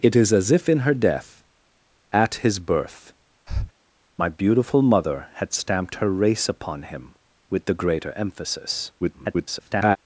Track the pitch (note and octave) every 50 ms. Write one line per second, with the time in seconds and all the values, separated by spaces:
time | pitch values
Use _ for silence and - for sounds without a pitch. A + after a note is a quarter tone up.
0 | - A#2 - A#2+ A2+ G#2 A2 G2 F#2 G#2 D3+ F3+ - - D#3+ D3 B2+ C#3+ C#3+ B2
1 | A2 F#2 D2 B1 - - - _ _ _ _ _ _ _ _ _ _ _ _ _
2 | _ _ - G#2 A2+ A2 - - - A#2 G2+ F#2+ F2 F2 E2+ D2+ - - - -
3 | - - _ _ _ _ _ _ _ - - - - - _ _ _ _ _ _
4 | _ _ _ - F2 E2+ D#2+ - G2 G2+ A2+ B2 A#2+ - - C#3 C3+ B2+ A2+ F#2+
5 | E2 D#2 C#2+ C2+ - - - - G2 - - - - - G2 F#2 F#2 - - -
6 | G#2+ G2+ F#2+ F#2 G#2 G#2+ A2 - - - G2+ _ - F#2 D#2 C#2+ D2 - E2 C#2
7 | B1+ C2 _ _ _ _ _ _ _ _ F#2+ F#2 _ - F#2 - F2 F2 E2 D#2+
8 | - D2 - - G#2 G2 - - D#2+ - - - - - - - - - _ _
9 | F2+ E2+ - - - G#2+ - E2+ - - - - _ _ - G2+ G2+ G#2+ G2 _
10 | _